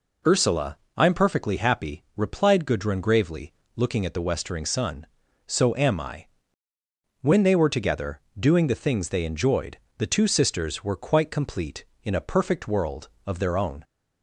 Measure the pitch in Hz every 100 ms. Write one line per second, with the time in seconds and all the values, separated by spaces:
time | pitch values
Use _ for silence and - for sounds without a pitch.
0 | _ _ - 190 104 85 71 - _ -
1 | 160 180 196 113 107 95 117 120 73 73
2 | _ - 104 - 202 196 143 110 104 95
3 | 90 113 85 78 80 _ _ - 120 113
4 | 90 90 85 85 - 85 76 - 110 76
5 | - _ _ _ - - 127 117 143 90
6 | 67 - - _ _ _ _ _ _ _
7 | _ _ 135 202 190 185 156 123 95 73
8 | 73 73 _ - 120 175 156 117 151 117
9 | 87 95 82 80 131 117 65 - _ -
10 | 110 - 214 - 139 - 80 - 101 95
11 | - 156 156 - 147 - 78 - - _
12 | - 95 - 185 185 185 - 104 80 69
13 | - _ - 87 92 87 92 71 - _
14 | _ _